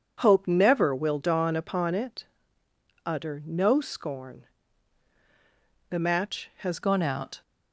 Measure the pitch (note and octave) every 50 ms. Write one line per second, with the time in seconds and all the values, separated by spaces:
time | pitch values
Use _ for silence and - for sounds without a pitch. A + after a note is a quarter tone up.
0 | _ _ _ - - A3 G3 F#3+ - - F3 F3 F#3+ A3+ C#4 B3+ F#3+ D3 C3+ C3
1 | D3+ D#3 D3 C#3+ - F3 E3 E3 E3 E3 D#3+ D#3+ D#3+ - - F3+ F3 E3+ F3 G3
2 | B3+ B3 _ - - _ _ _ _ _ _ _ _ _ _ _ _ _ _ _
3 | _ E3+ D#3+ C#3+ - D#3 D3 D3 D3 D#3 D#3+ E3+ F#3 G#3 C4 D4+ C#4 - - -
4 | - D#3+ C#3 C3 C3 C3 B2+ - B2+ _ _ _ _ _ _ _ _ _ _ _
5 | _ _ _ _ _ _ _ _ _ _ _ _ _ _ _ _ _ _ F3+ E3+
6 | E3 F3 F3 F3 G3 - - - - - _ - - F#3 E3+ - - G3 G3 F#3+
7 | E3+ C#3+ C3 C#3 C#3 - - - _ _ _ _ _ _